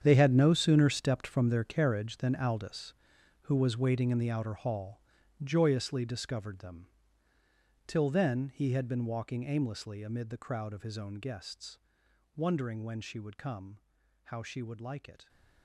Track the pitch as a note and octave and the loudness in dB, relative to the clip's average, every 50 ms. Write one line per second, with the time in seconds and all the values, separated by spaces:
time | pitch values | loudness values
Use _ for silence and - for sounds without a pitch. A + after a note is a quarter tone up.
0 | - D3 C#3+ C3 C#3+ C3+ B2 B2+ C#3 D#3 E3+ - - E3 D#3 D3+ D3 C#3 - - | 8 8 8 8 8 8 8 8 8 8 6 6 6 6 6 8 8 6 4 2
1 | - C#3 B2+ - - - - C3+ B2 A#2+ A#2 A#2+ A2 - - E3 D#3 C3+ A2 G#2 | 0 0 0 0 -4 -4 0 2 2 4 2 0 -2 -2 0 0 2 2 2 0
2 | G#2+ A2+ - - - B2+ B2+ C3 C3 B2 A2+ G#2+ G2 F#2 - - - - - _ | -4 -6 -6 -4 -2 -2 0 0 0 -2 -2 -4 -6 -10 -12 -14 -16 -16 -20 _
3 | _ _ _ _ _ _ _ _ _ - C#3+ C3+ C3 B2+ A2+ A#2+ C3 C3 B2+ B2 | _ _ _ _ _ _ _ _ _ 0 2 2 2 2 2 0 0 0 2 2
4 | B2+ B2 B2 A#2+ A#2 A#2 A#2 A2+ A2 A2 G#2 - - C3 A2 G2+ F#2+ F#2+ G#2+ _ | 2 0 2 0 0 -2 -2 -4 -4 -6 -8 -6 -4 -4 -4 -4 -8 -12 -16 _
5 | _ _ _ _ _ _ _ _ D3 C3 D3+ E3+ E3 D3+ C3+ B2 - - D3 C3 | _ _ _ _ _ _ _ _ -6 0 2 4 4 4 4 2 0 -4 -4 -4
6 | A#2+ A#2 B2 - - - C3 A2 G2 G#2 G2 F#2 - F2+ F2 E2+ F2+ _ _ _ | -4 -4 -6 -8 -6 -6 -6 -6 -6 -10 -12 -12 -14 -14 -14 -16 -18 _ _ _
7 | _ _ _ _ _ _ _ _ _ _ _ _ _ _ _ _ _ - - E3 | _ _ _ _ _ _ _ _ _ _ _ _ _ _ _ _ _ -2 0 2
8 | D3 C#3 C#3 G3 G3 C#3 A#2+ B2 C3+ C#3 - - C#3+ C3 B2 C3+ C3 A#2 B2+ B2 | 2 2 2 2 2 2 2 0 -2 -4 -4 -2 0 0 0 0 -2 -2 -2 -2
9 | A#2 A2+ A2+ A#2 G#2+ - B2 A#2+ B2 C#3+ C#3+ D3+ C#3 A#2 G#2 - - A2 G#2 G#2 | -2 -2 -4 -4 -6 -6 -6 -6 -4 -2 0 0 0 0 -4 -8 -10 -12 -12 -10
10 | G#2 G#2+ A2+ A#2+ A#2 A2 - - - - C3 A2 G#2+ G#2+ G#2 G2+ - A2+ G#2 A2 | -8 -6 -6 -6 -6 -8 -10 -12 -8 -6 -6 -6 -4 -8 -10 -10 -10 -10 -8 -8
11 | G#2 G2+ G2+ G#2 G2 C3 A#2 F#2 - - - _ - - - _ _ _ _ _ | -8 -8 -10 -8 -8 -8 -10 -10 -12 -16 -16 _ -16 -18 -18 _ _ _ _ _
12 | _ _ _ _ _ _ _ D3 D#3 F3 F3+ D3 B2+ A#2 A2+ A2 A2+ A2+ A2+ A2+ | _ _ _ _ _ _ _ -4 -2 -2 0 -2 -2 -6 -6 -8 -8 -8 -8 -8
13 | G#2+ - - A#2 G#2 G#2+ G#2 - - C#3+ A#2+ G2 F#2+ F#2+ G#2 - _ _ _ _ | -10 -8 -10 -10 -10 -10 -14 -10 -10 -10 -10 -8 -12 -16 -18 -20 _ _ _ _
14 | _ _ _ _ _ - B2 A#2 A2 - - C3+ A#2+ A2 A#2 G#2 A2+ B2+ C#3 C#3+ | _ _ _ _ _ -12 -12 -12 -10 -10 -10 -10 -10 -10 -10 -12 -10 -10 -10 -12
15 | - - D#2 - - _ _ _ _ _ _ _ | -14 -16 -20 -20 -20 _ _ _ _ _ _ _